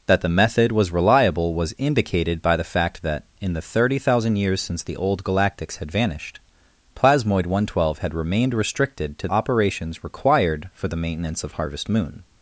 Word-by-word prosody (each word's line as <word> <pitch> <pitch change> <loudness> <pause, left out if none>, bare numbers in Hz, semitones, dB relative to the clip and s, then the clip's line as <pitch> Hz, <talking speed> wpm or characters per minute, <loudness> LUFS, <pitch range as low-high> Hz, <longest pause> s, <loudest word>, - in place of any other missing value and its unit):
That - - +5
the 90 - -1
method 115 +6 +4
was 105 -5 +2
reliable 85 -1 +4
was 80 -1 -3
indicated 90 - 0
by 85 0 +3
the 85 - -2
fact 85 0 -2
that, 75 -2 -3 0.2
in 95 -3 -4
the 80 - -5
thirty 125 +9 +1
thousand 120 -5 +2
years 95 -1 0
since 90 -4 -4
the - - -8
Old 95 +1 -2
Galactics 95 0 -1
had - - -10
vanished, - - -3 0.6
plasmoid 110 -9 +4
one 95 +3 0
hundred 105 - -3
twelve 80 -3 0
had 80 - -5
remained 100 +10 0
restricted 105 - -2
to - - -4
operations 100 -8 0
required 80 -1 +1
for - - -6
the 85 - -5
maintenance 80 0 -4
of - - -9
Harvest - - -5
Moon. 110 -1 -2
95 Hz, 185 wpm, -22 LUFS, 85-110 Hz, 0.6 s, That